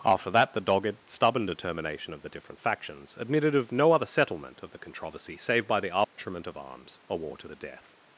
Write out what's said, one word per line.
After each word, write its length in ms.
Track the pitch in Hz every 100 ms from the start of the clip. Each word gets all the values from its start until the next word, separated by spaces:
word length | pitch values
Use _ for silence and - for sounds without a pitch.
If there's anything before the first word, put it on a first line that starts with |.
After 280 | 110 95 95
that 220 | 110 131
the 80 | 110
dogged, 480 | 95 98 104 104 -
stubborn 360 | - 117 123
determination 640 | 98 85 92 82 78 76 -
of 100 | 76
the 60 | 76
different 300 | 73 - -
factions 540 | 117 104 - 73 69 -
admitted 360 | 113 151 151
of 180 | 143 117
no 200 | 123 160
other 160 | 160 -
settlement 560 | - 143 82 67 64
of 80 | 78
the 80 | -
controversy 580 | - - 80 78 - 82
save 300 | - 120 110
by 120 | 107
the 120 | 98
arbitrament 560 | 90 107 - - 90 85
of 100 | 78
arms, 420 | 67 64 64 - _
a 80 |
war 220 | 90 80 -
to 100 |
the 120 | - 76
death. 400 | 73 65 - - _